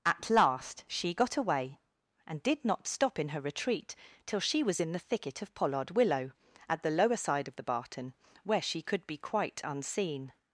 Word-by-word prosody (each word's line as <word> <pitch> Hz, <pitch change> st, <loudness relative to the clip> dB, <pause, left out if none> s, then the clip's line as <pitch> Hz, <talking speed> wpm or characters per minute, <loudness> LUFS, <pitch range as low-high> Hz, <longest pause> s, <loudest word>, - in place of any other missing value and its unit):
At -, -, +2 dB
last 130 Hz, -, +5 dB
she 175 Hz, -1 st, -1 dB
got 245 Hz, +8 st, +2 dB
away, 140 Hz, -, 0 dB, 0.5 s
and 155 Hz, -2 st, -8 dB
did 285 Hz, +1 st, +1 dB
not 190 Hz, -5 st, 0 dB
stop 265 Hz, -10 st, +1 dB
in 150 Hz, -1 st, -1 dB
her 150 Hz, 0 st, -5 dB
retreat 150 Hz, -, -2 dB, 0.3 s
till 210 Hz, -, -1 dB
she 305 Hz, +9 st, +3 dB
was 180 Hz, -, +1 dB
in 165 Hz, -1 st, 0 dB
the 180 Hz, -, -2 dB
thicket 175 Hz, -, -4 dB
of 205 Hz, -, -9 dB
pollard 135 Hz, -1 st, -1 dB
willow 140 Hz, -, +3 dB, 0.4 s
at 165 Hz, 0 st, -1 dB
the 160 Hz, -, +1 dB
lower 210 Hz, +9 st, +5 dB
side 145 Hz, -8 st, 0 dB
of -, -, -13 dB
the -, -, -9 dB
barton, 125 Hz, +1 st, -5 dB, 0.3 s
where 210 Hz, -2 st, +2 dB
she 165 Hz, -, -1 dB
could 195 Hz, +2 st, -2 dB
be 155 Hz, -1 st, -7 dB
quite 210 Hz, +7 st, -2 dB
unseen. 140 Hz, -1 st, -3 dB
165 Hz, 195 wpm, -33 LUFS, 140-215 Hz, 0.5 s, last